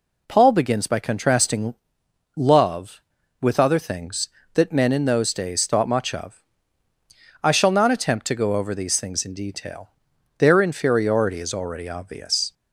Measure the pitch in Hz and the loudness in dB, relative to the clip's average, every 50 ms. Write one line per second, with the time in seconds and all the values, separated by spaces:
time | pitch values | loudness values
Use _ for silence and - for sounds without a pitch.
0 | _ _ _ _ _ - - - 240 269 233 180 131 123 117 107 98 - 117 110 | _ _ _ _ _ 0 4 6 6 6 6 4 0 0 -2 -2 -2 -2 -4 -4
1 | - - 113 101 - 139 127 120 - - - 107 107 117 120 _ _ _ _ _ | -2 -4 -6 -2 0 2 2 2 2 0 -2 -4 -4 -6 -8 _ _ _ _ _
2 | _ _ _ _ _ _ _ 160 131 127 151 151 120 92 85 87 95 - - _ | _ _ _ _ _ _ _ -2 4 6 6 6 6 2 -4 -10 -12 -14 -20 _
3 | _ _ _ _ _ _ _ _ 127 123 117 - 135 135 160 165 - - 95 87 | _ _ _ _ _ _ _ _ -2 0 2 2 2 2 2 -2 -2 -6 -10 -10
4 | 85 82 - - - _ _ _ _ _ _ - 165 - 165 139 127 123 131 143 | -10 -10 -8 -8 -10 _ _ _ _ _ _ 0 0 2 2 0 2 2 2 0
5 | 143 135 120 117 113 - - - 95 90 90 82 - - - 110 113 123 120 127 | 0 0 0 0 0 -2 -4 -6 -8 -6 -4 -6 -2 0 0 0 0 0 -2 -2
6 | - - - - 92 92 _ _ _ _ _ _ _ _ _ _ _ _ _ _ | -2 -6 -10 -10 -12 -14 _ _ _ _ _ _ _ _ _ _ _ _ _ _
7 | _ _ _ _ - - _ _ - 156 151 - - 190 190 202 214 240 254 233 | _ _ _ _ -20 -20 _ _ 0 0 2 4 2 4 4 4 2 2 0 0
8 | - - 120 107 - - 131 117 113 104 101 104 98 104 101 98 95 90 - - | 0 -2 -2 -2 -2 -6 -2 -2 0 0 0 -2 -2 -4 -6 -6 -4 -4 -4 -4
9 | - 95 90 87 - 92 92 95 101 101 98 - - 90 87 87 98 _ _ _ | -4 -6 -6 -6 -8 -8 -10 -10 -10 -10 -10 -12 -12 -12 -14 -14 -18 _ _ _
10 | _ _ _ _ _ _ _ _ 147 143 170 190 202 180 147 - - 135 120 113 | _ _ _ _ _ _ _ _ 4 6 6 6 2 0 -4 -2 0 2 2 2
11 | 107 107 107 113 110 98 90 87 87 87 - 95 92 87 85 85 87 87 87 87 | 2 2 2 2 2 0 -2 -6 -8 -8 -6 -6 -6 -8 -8 -10 -10 -10 -10 -10
12 | 92 95 - - - - - - - - _ _ _ _ | -12 -14 -16 -16 -8 -4 -4 -4 -4 -6 _ _ _ _